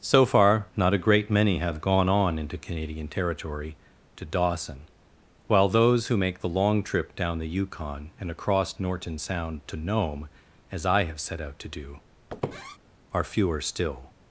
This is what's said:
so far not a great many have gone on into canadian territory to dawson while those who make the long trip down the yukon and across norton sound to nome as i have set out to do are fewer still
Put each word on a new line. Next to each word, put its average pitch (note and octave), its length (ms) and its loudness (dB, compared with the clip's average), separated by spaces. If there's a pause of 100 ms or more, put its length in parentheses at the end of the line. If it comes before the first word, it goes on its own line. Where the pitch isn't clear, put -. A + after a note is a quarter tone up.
so C3+ 220 6
far G#2 500 6
not F#2 200 4
a F2+ 80 -2
great G#2 260 4
many G#2 300 4
have E2 200 -2
gone F#2+ 300 2
on F#2+ 300 2
into D2+ 180 -6
canadian D#2 500 -6
territory D#2 720 -6 (380)
to - 100 -12
dawson E2 640 -2 (560)
while G2 240 6
those A#2 380 4
who A#2+ 100 0
make F#2 220 0
the F#2 100 -4
long G2+ 320 2
trip - 340 -2
down E2+ 220 -2
the D#2+ 100 -4
yukon D#2+ 720 -6
and F2+ 120 -6
across F#2+ 480 -2
norton F2+ 400 -4
sound E2 500 -6
to - 80 -8
nome D#2+ 540 -2 (420)
as E2+ 140 -6
i F#2+ 180 4
have D#2 160 -6
set D#2+ 220 -8
out D2 180 -10
to - 80 -12
do C#2+ 320 -12 (1120)
are F2 120 0
fewer E2+ 360 0
still C#2+ 520 -6 (180)